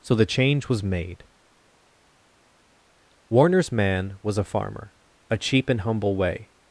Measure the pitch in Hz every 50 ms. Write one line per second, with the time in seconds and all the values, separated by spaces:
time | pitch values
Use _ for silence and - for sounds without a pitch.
0 | _ - 123 107 110 - - 131 131 139 147 143 - - 131 107 98 98 92 87
1 | 82 90 87 - - _ _ _ _ _ _ _ _ _ _ _ _ _ _ _
2 | _ _ _ _ _ _ _ _ _ _ _ _ _ _ _ _ _ _ _ _
3 | _ _ _ _ _ _ 113 123 143 175 185 185 165 - 123 110 101 98 95 92
4 | 95 98 95 - - 107 101 104 95 - - 104 101 101 104 - - - _ _
5 | _ _ _ _ _ _ 113 107 - - - 131 131 - 127 110 90 113 110 107
6 | 101 101 98 95 95 90 - - 110 _ _ _ _ _